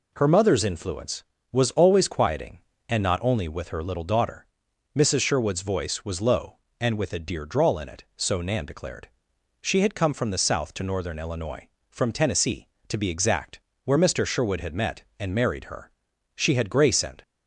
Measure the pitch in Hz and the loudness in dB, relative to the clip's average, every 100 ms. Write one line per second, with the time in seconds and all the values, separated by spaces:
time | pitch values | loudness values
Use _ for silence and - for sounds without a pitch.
0 | _ - 143 180 220 147 101 82 92 73 | _ 0 6 6 6 4 2 -2 -6 -6
1 | - - _ _ _ 123 131 - 180 196 | -8 -12 _ _ _ 0 2 6 6 6
2 | - - 104 76 62 - _ _ - 113 | 2 0 0 0 -10 -18 _ _ -4 0
3 | 95 90 123 120 82 82 82 82 85 85 | 2 2 2 0 -2 -6 -6 -6 -4 -6
4 | 85 110 110 - _ _ _ _ _ 135 | 0 0 0 -6 _ _ _ _ _ 0
5 | 151 139 - 139 110 90 98 92 73 - | 2 2 0 0 0 -2 -2 -4 -4 -8
6 | 101 90 113 98 - _ _ _ 120 107 | -6 -2 0 0 -2 _ _ _ -4 -2
7 | 95 87 78 82 76 123 160 90 67 - | -4 -6 -6 -8 -4 0 0 0 -8 -14
8 | - - - 92 87 104 76 - 69 - | -20 -8 -2 -2 -2 -4 -6 -10 -12 -12
9 | - _ _ _ _ _ - 190 202 - | -18 _ _ _ _ _ 0 2 2 2
10 | 160 135 117 95 - 90 73 - 95 95 | 0 0 -2 0 0 0 -2 -6 -4 -2
11 | 87 78 82 82 80 64 - _ _ - | -4 -6 -6 -6 -8 -10 -16 _ _ -2
12 | 123 - 151 92 - 64 _ _ _ 110 | -2 0 0 2 -2 -4 _ _ _ -2
13 | 98 82 107 85 - - _ _ - 139 | -2 0 0 0 -4 -20 _ _ 0 4
14 | 180 - 101 - 113 90 85 85 104 - | 4 2 -2 0 0 0 -4 -2 -4 -4
15 | _ _ 98 101 120 71 - - - _ | _ _ -4 0 0 -2 -10 -14 -16 _
16 | _ _ _ - - 123 101 127 147 95 | _ _ _ -4 0 0 2 4 4 2
17 | 69 65 _ _ | -4 -12 _ _